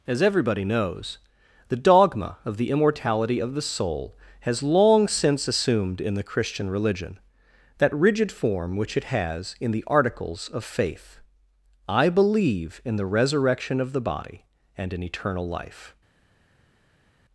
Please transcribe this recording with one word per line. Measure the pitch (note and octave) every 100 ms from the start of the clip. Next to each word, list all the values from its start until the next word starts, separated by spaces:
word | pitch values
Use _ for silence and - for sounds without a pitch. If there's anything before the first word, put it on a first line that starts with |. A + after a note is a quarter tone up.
| -
As | B2
everybody | G3 G3 A#2+ G#2
knows, | F#2+ A2+ F#2+ - - - _ _ _ _ _
the |
dogma | B2 F#3 F3+ G3 A2 F2 -
of | B2 G#2
the | A#2+
immortality | C#3 D3+ D3 B2 A2 A2+ B2
of | A#2
the | C#3+
soul | - - F#2+ D2 C2 - - -
has | - A#2+
long | C#3 F3 G#3+ A3 G#3
since | - D#3 C#3+ -
assumed | - - A2+ F#2+ F2+
in | G#2
the | G2+
Christian | G2 - A2 - G2
religion | G2 G#2+ G2 - G2 _ _ _ _ _ -
that | C#3+
rigid | D3 F#3+ G#3+ G#3
form | - A#2+ F#2+ E2+ F#2+
which | G#2 -
it |
has | - A#2 E2 E2 F#2+ -
in | B2
the | A2 -
articles | D3+ A#2+ - F2 E2+ -
of | A#2+
faith:" | - - F#2 - - - - _ _ _ _ _ -
I | G#2+ D#3+
believe | F3+ G3+ G#3+ F3 F#2+ D#2+ -
in | - G#2+
the |
resurrection | F#2+ G#2+ C3+ D3 C3 B2 - C3
of | B2+
the | C#3
body | A2+ D2 - - _ _ _ -
and | F#2
in | F2+
eternal | F2 - G#2 F2+ F2
life." | E2+ - - - _ _ _ _ _ _ _ _ _ _ _ _ _ _